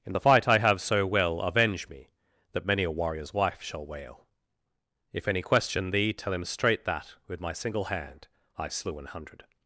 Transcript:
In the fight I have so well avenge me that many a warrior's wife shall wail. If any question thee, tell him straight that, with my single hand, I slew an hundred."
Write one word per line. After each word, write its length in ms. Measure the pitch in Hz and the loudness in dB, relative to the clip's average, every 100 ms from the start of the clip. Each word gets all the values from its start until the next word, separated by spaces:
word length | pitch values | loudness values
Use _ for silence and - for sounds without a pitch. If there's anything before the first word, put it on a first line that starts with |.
In 120 | - | -4
the 60 | - | 2
fight 300 | 143 131 127 | 6 6 6
I 120 | 110 | 4
have 200 | 110 98 | 6 2
so 280 | - 104 95 | 2 2 4
well 340 | 101 87 82 | 2 2 2
avenge 480 | 92 90 113 90 - | 0 2 2 0 -10
me 200 | 69 - _ _ _ _ | -18 -20 _ _ _ _
that 140 | 92 | -6
many 180 | 90 98 | 0 0
a 80 | 90 | 0
warrior's 420 | 78 82 80 76 | 0 -2 -4 -6
wife 280 | 101 95 - | 0 0 -2
shall 240 | - 78 | -10 -10
wail. 420 | 73 73 64 - _ _ _ _ _ _ _ _ _ | -10 -10 -12 -18 _ _ _ _ _ _ _ _ _
If 160 | - - | -4 -2
any 140 | 92 | -2
question 480 | - 127 - - 92 | 2 2 2 -4 0
thee, 240 | 101 107 | 0 0
tell 200 | 107 - | -2 -4
him 120 | 90 | -4
straight 400 | 87 - 120 110 | -4 0 0 2
that, 300 | - 80 - - - | -2 -6 -8 -20 -12
with 140 | 87 | -8
my 120 | 85 | -6
single 320 | 82 117 107 | -6 -4 -4
hand, 420 | 95 95 71 - - _ _ - | -4 -4 -6 -16 -20 _ _ -10
I 100 | 76 | -8
slew 320 | - - 76 | -6 -6 -8
an 60 | |
hundred." 400 | 69 85 76 - - _ | -10 -12 -14 -18 -20 _